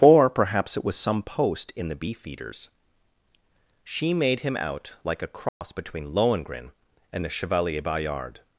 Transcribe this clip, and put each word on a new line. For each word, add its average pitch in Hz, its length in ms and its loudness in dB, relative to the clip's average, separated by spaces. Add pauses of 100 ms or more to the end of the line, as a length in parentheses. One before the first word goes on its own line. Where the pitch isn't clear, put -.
Or 143 300 10
perhaps 98 440 0
it - 80 -4
was 98 120 0
some 107 260 0
post - 560 -4
in 85 140 -6
the 76 60 -4
Beefeaters'. 71 720 -10 (1120)
She 165 300 -2
made 131 280 2
him 135 140 -4
out - 480 -6
like 82 180 -4
a 85 60 -6
cross - 440 -10
between 76 420 -10
Lohengrin 80 580 0 (400)
and 90 140 -4
the 82 40 -6
Chevalier 87 520 -2
Bayard. 73 580 -6 (180)